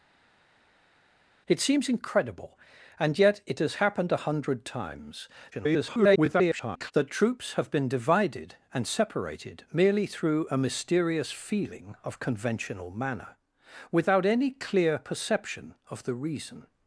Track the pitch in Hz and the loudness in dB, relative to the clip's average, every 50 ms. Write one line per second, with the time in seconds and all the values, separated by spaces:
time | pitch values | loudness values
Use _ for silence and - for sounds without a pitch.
0 | _ _ _ _ _ _ _ _ _ _ _ _ _ _ _ _ _ _ _ _ | _ _ _ _ _ _ _ _ _ _ _ _ _ _ _ _ _ _ _ _
1 | _ _ _ _ _ _ _ _ _ - 180 - - - 277 294 254 - 247 202 | _ _ _ _ _ _ _ _ _ 2 2 2 4 2 2 2 2 0 -2 -2
2 | - - - 202 151 - 85 - - - _ _ - - - - - - - - | -2 0 0 0 0 0 -8 -12 -16 -18 _ _ -20 -20 -20 -20 -20 -20 -4 0
3 | 165 151 151 170 196 202 202 - _ - 135 - 170 139 - - 208 202 202 - | 0 0 4 6 6 6 6 2 _ -8 -2 0 0 -2 2 2 0 2 2 0
4 | 180 175 165 - - 151 151 151 135 - 135 117 - - - 127 101 80 71 - | 0 0 0 0 0 -2 -2 -2 0 -2 -2 -2 -4 -10 -8 -8 -8 -8 -10 -12
5 | 76 76 78 - - - - - - - - 120 98 147 160 156 - - - 240 | -14 -14 -14 -16 -16 -18 -20 -20 -20 -12 -12 -4 0 2 2 2 0 -2 2 6
6 | 202 202 196 165 156 147 - 180 180 170 160 - - 117 90 - - - - 156 | 8 8 8 8 6 4 4 4 4 4 2 -2 -4 -6 -8 -8 -10 0 0 0
7 | 139 - - - 202 233 247 - - - - - 139 - - 151 139 123 135 127 | 0 0 2 2 2 2 2 -4 -10 -4 -4 -4 -2 0 0 0 0 0 -2 -2
8 | 117 139 170 202 214 156 107 95 78 87 - _ _ _ - 139 110 - - - | 2 4 4 4 4 0 -2 -8 -14 -14 -18 _ _ _ -4 -4 -4 -2 0 0
9 | 214 - - 135 95 80 76 78 - - 82 - - _ - 156 185 196 202 208 | 0 0 0 -6 -4 -4 -8 -10 -12 -14 -14 -16 -18 _ 0 2 2 4 4 2
10 | 202 - - - - 160 151 156 160 - 143 131 131 123 - - - - 175 180 | -2 -4 -4 -2 0 0 0 0 0 0 0 0 0 0 -2 -6 -2 0 0 0
11 | 175 165 165 160 139 - - - - - 214 208 165 - 90 - - 98 104 _ | 2 0 -2 -2 -4 -6 -8 -12 -6 -4 -2 -2 -2 -4 -8 -14 -16 -18 -18 _
12 | - 139 - - - 147 123 104 110 120 113 107 - - 113 95 90 90 92 110 | -12 -12 -10 -6 -4 -4 -4 -2 -2 -2 -2 -2 -6 -8 -8 -10 -10 -10 -8 -6
13 | 131 135 123 92 - - - _ _ _ _ _ _ - - - - - - 170 | -6 -6 -6 -8 -10 -16 -20 _ _ _ _ _ _ -20 -20 -20 -10 0 0 2
14 | 160 202 190 190 175 196 226 240 285 262 262 _ - - - 190 175 160 151 135 | 4 4 2 4 4 2 2 2 0 -2 -4 _ -8 0 2 2 4 4 2 0
15 | - - 165 - - - 226 196 - - - - - 123 113 _ _ - 131 - | -4 -8 -8 -8 -2 -2 -2 -2 -2 -8 -12 -12 -12 -16 -18 _ _ -14 -14 -8
16 | - - 123 120 139 165 151 113 - - 120 - - _ _ _ _ | -6 -6 -6 -4 -4 -6 -6 -6 -10 -12 -16 -20 -20 _ _ _ _